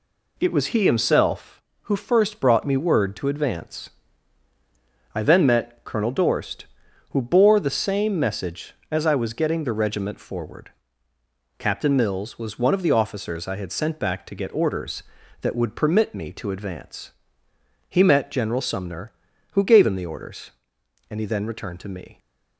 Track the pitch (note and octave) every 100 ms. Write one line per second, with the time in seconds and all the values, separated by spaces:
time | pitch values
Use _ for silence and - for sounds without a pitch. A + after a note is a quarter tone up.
0 | _ _ _ _ F3+ E3+ - A3+ F#3 A#2
1 | - D3 F#2 G2 - - _ _ - -
2 | - A#3 G#3+ - C3 A#2 - C3+ E3+ B2+
3 | G2 G2+ C#3 D3 C#3+ F2 - - - _
4 | _ _ _ _ _ _ _ _ _ _
5 | _ A2 A2 F#3 C#3+ A#2+ - _ - A2
6 | G#2+ C3+ E3+ E2+ - - - _ _ _
7 | _ C#3 A#2+ F3+ G3+ G#3+ D3 - - G3+
8 | G#3+ F#3 A#2+ - F2+ E2 - _ _ D#3
9 | D#3 C#3+ A#2 A#2 D#3 E3 C3+ G#2+ G#2+ G#2
10 | G2+ - - F#2 D#2 - - _ _ _
11 | _ _ _ _ _ _ G#2+ G2 D3 C#3
12 | G#2+ F#2+ G#2 - A2+ - B2 F#3+ F3 A#2
13 | G#2+ G2+ - E2+ F#2 G2 F#2+ - D#3 D3+
14 | G2 F2+ - G2+ F#2+ - E3 F2+ C2 -
15 | - - - - A#2 - A#2 - D3+ F#3+
16 | G#3+ G2+ D#2 - G#2 F#2+ G2+ E2 - -
17 | - _ _ _ _ _ _ _ _ F3+
18 | F#3+ C#3 - C3+ A2 B2 - G#2 F2+ E2
19 | G#2+ _ _ _ _ - G3 A3+ A#2 F#2+
20 | F2 D2 G#1 - - _ _ _ _ _
21 | _ G#2+ G#2+ G#2+ A2 A2 F#2 F2+ G2 F2+
22 | - - _ _ _